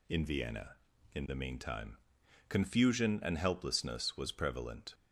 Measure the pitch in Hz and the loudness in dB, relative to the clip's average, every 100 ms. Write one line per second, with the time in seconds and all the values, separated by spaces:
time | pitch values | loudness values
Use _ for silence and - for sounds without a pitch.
0 | _ 82 73 71 58 55 - - _ _ | _ 0 2 0 -2 -6 -10 -16 _ _
1 | - 76 69 65 65 64 - 55 55 - | -8 -6 -4 -2 -4 -6 -6 -6 -8 -14
2 | _ _ _ - _ 104 95 120 127 117 | _ _ _ -20 _ 0 4 6 6 6
3 | 113 107 - 82 92 87 69 - 67 58 | 2 2 0 2 2 2 0 0 -2 -4
4 | - - 65 - 73 62 60 55 - - | -4 -4 -6 -2 -2 -2 -8 -10 -14 -20
5 | _ | _